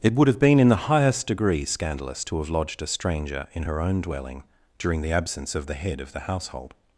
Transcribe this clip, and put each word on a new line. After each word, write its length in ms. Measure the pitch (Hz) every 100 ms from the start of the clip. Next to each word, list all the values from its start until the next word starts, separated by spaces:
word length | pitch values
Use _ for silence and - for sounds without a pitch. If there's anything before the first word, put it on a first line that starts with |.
It 140 | 110
would 120 | 120 139
have 120 | -
been 200 | 143 143
in 100 | 123
the 180 | 107 -
highest 400 | 151 139 - -
degree 360 | 107 104 80
scandalous 600 | 71 - 80 69 67 67
to 140 | - 82
have 100 | 76
lodged 320 | 82 80 -
a 60 | 80
stranger 580 | - 95 78 73 69 -
in 100 | 82
her 200 | 82 78
own 200 | 87 95
dwelling 420 | 85 69 65 65 - _ _ _
during 240 | 87 80
the 100 | 78
absence 440 | 82 82 - 69
of 120 | 78 73
the 60 |
head 260 | 71 92 67
of 140 | 65
the 80 | 71
household. 520 | - 92 - 65 64 - _